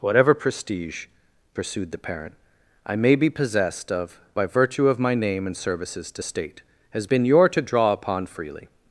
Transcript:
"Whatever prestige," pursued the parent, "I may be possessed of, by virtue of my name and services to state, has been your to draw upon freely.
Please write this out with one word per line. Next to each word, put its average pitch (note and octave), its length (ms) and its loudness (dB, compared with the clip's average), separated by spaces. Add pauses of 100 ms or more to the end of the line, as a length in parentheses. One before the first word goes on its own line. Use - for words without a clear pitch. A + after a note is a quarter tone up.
"Whatever B2 320 4
prestige," F#2 720 -4 (480)
pursued F#2 380 -6
the - 60 -10
parent, D#2+ 360 -10 (520)
"I G#2 100 -2
may A#2+ 200 6
be D3+ 140 2
possessed G#2+ 640 -2
of, F2+ 280 -6 (140)
by G2+ 140 0
virtue C3 400 2
of B2+ 120 2
my B2 160 0
name G2 320 -2
and F2+ 80 -6
services F2+ 560 -6
to - 120 -10
state, - 420 -8 (280)
has G#2+ 140 -6
been B2 220 2
your E3 240 6
to F3 120 0
draw A2+ 320 2
upon F#2 340 -4
freely. D2+ 420 -14 (220)